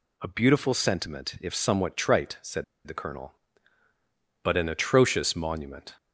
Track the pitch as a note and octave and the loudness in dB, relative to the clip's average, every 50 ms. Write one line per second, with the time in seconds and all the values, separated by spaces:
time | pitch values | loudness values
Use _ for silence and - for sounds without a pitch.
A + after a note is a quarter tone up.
0 | _ _ _ _ - F#2+ - - A2+ B2+ C#3+ C#3+ - C3+ A#2+ - - A#2+ G2 E2+ | _ _ _ _ -14 -10 -2 4 6 6 6 6 4 0 0 2 2 0 0 0
1 | - E2+ D2 C2+ C2 - - - - F2 - - - - G2+ F#2+ F#2 E2 - - | -4 -6 -10 -8 -10 -10 -10 -8 -8 -8 -6 -2 0 2 2 2 2 0 -2 -4
2 | - - B2 F2+ C#2 - - - - - - D#2+ C#2 _ _ _ _ - - - | 2 4 4 2 2 -4 -12 -14 -14 -8 -8 -8 -8 _ _ _ _ -12 -12 -10
3 | - D#2+ C#2+ C2+ C2 - _ _ _ _ _ _ _ _ _ _ _ _ _ _ | -8 -8 -10 -10 -12 -14 _ _ _ _ _ _ _ _ _ _ _ _ _ _
4 | _ _ _ _ _ _ _ _ _ F#2 E2+ F2+ E2 E2 D#2+ - - - - C3 | _ _ _ _ _ _ _ _ _ 0 0 2 0 -2 -4 -4 -2 4 6 6
5 | B2+ - - - D2 - - F2 E2 D#2+ D#2+ D#2+ D2 C2+ C2 C2 _ - - _ | 6 6 2 -2 -2 -2 -2 -2 -4 -4 -4 -6 -8 -12 -14 -16 _ -20 -20 _
6 | _ _ | _ _